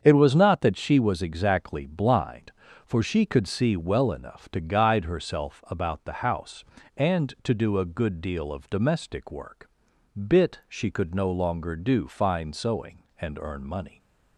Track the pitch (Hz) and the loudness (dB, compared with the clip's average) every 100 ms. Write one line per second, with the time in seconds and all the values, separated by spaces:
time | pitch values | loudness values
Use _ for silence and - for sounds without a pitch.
0 | 151 143 143 147 202 185 120 95 - 143 | 8 8 6 8 6 6 2 0 2 4
1 | 107 87 90 80 101 92 - 76 69 78 | 4 0 -4 0 0 0 -2 -10 -10 -2
2 | 107 120 69 60 - _ - - _ 117 | 2 2 0 -12 -20 _ -20 -20 _ -2
3 | - 220 214 131 95 - 120 95 82 107 | 0 0 2 0 0 -2 0 0 0 0
4 | 131 67 62 - - 98 82 101 110 110 | 0 -4 -10 -18 -10 -10 -2 2 2 2
5 | 80 85 - 80 71 - - 85 87 78 | -2 -8 -6 -6 -8 -12 -12 -6 -6 -6
6 | - 80 123 101 - - - - - - | -10 -6 -4 -4 -8 -20 -20 -20 -20 -4
7 | 151 185 139 - - 107 110 101 90 85 | 0 0 -2 -4 -2 0 2 0 -2 -2
8 | 113 85 92 85 73 71 - 98 127 165 | -2 -2 -6 -4 -6 -10 -6 -2 0 -2
9 | - 71 - 73 - - - _ _ _ | -6 -12 -12 -14 -14 -20 -20 _ _ _
10 | _ 104 101 180 175 - _ - 104 - | _ -10 2 2 2 -2 _ -6 -6 -2
11 | 87 92 95 90 87 85 85 82 98 127 | -4 -2 -2 0 -2 -2 -6 -4 0 0
12 | 71 - 101 87 80 - 117 104 - - | -2 -2 -2 0 -6 -6 -4 -4 -6 -20
13 | _ _ 80 73 76 71 67 92 92 _ | _ _ -10 -8 -10 -10 -8 -8 -10 _
14 | _ _ _ | _ _ _